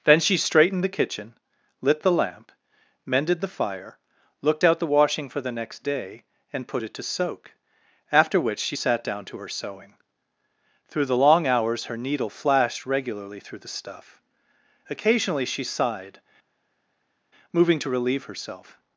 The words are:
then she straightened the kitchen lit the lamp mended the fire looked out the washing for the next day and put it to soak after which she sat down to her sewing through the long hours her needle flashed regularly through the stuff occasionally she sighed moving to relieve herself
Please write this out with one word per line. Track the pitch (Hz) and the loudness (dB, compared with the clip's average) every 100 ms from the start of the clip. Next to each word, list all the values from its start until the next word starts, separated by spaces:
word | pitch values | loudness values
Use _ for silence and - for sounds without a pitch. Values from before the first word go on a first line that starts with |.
then | - 160 | 6 6
she | - 175 | 6 0
straightened | - 160 175 185 | 4 4 4 2
the | 190 | -2
kitchen | 185 120 - 104 _ _ _ _ _ | -2 -4 -4 -12 _ _ _ _ _
lit | 131 156 | 0 2
the | 190 | 2
lamp | 175 98 87 - _ _ _ _ _ | 2 0 -4 -20 _ _ _ _ _
mended | - 131 156 175 | -2 -2 0 -2
the | 190 | -4
fire | - 110 95 101 - _ _ _ _ | -4 -4 -4 -12 -18 _ _ _ _
looked | 143 156 | -2 4
out | 170 165 | 4 4
the | 156 | 2
washing | 143 147 - 139 | 4 4 0 -6
for | 143 | -6
the | 127 | -6
next | 117 113 - | -6 -8 -8
day | 139 139 95 113 _ _ _ | -6 -6 -8 -14 _ _ _
and | 139 127 | -10 -6
put | 127 | -6
it | 110 | -6
to | - | -10
soak | 113 - 180 107 - _ _ _ _ _ _ | -10 -4 -4 -6 -16 _ _ _ _ _ _
after | 151 160 185 | 4 4 2
which | 123 104 | 0 -2
she | - | -6
sat | - 135 117 | -4 0 0
down | - 104 98 | -2 -8 -8
to | 101 | -12
her | 101 | -10
sewing | - 107 98 98 _ _ _ _ _ _ _ _ _ _ | -10 -10 -12 -20 _ _ _ _ _ _ _ _ _ _
through | 151 | -4
the | 135 123 | 0 4
long | 139 165 151 | 6 6 4
hours | 123 113 117 - | 2 0 -2 -6
her | 117 | -8
needle | 127 139 110 | -4 -4 -4
flashed | - 147 135 120 - 127 | -2 2 4 2 -2 -4
regularly | 135 123 104 101 101 | -4 -4 -8 -10 -14
through | - 107 | -14 -16
the | - | -12
stuff | - - 95 - _ _ _ _ _ _ _ - | -12 -12 -16 -20 _ _ _ _ _ _ _ -12
occasionally | 143 214 240 - 147 | -2 0 2 0 -2
she | 127 - | -4 -6
sighed | 131 - 127 104 98 - _ _ _ _ _ _ _ _ _ _ _ _ _ | -6 -2 -2 -2 -12 -20 _ _ _ _ _ _ _ _ _ _ _ _ _
moving | 170 170 160 | 2 4 2
to | 135 | 0
relieve | 127 123 135 | -2 0 -2
herself | - 101 - 92 - _ _ | -6 -12 -12 -14 -18 _ _